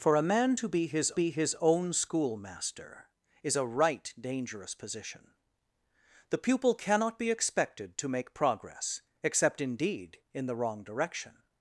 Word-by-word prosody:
For 155 -3 +6
a 150 - +5
man 240 +9 +4
to 230 -3 -2
be 170 -1 +1
his 155 -1 +2
be 170 -2 +2
his 155 -2 +1
own 170 +1 +4
schoolmaster, 110 - -2 0.3
is 145 -2 +2
a 140 - +2
right 135 +4 +1
dangerous 120 -7 -6
position; - - -10 0.9
the - - +1
pupil 250 -1 +3
cannot 225 +2 +2
be 230 0 -1
expected 95 - 0
to 145 - -2
make 125 -1 -4
progress - - -1 0.2
except, - - +3
indeed, 115 - -3 0.2
in 130 -1 -4
the 125 - -3
wrong 115 -3 -3
direction. - - -5
150 Hz, 150 wpm, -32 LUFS, 120-180 Hz, 0.9 s, For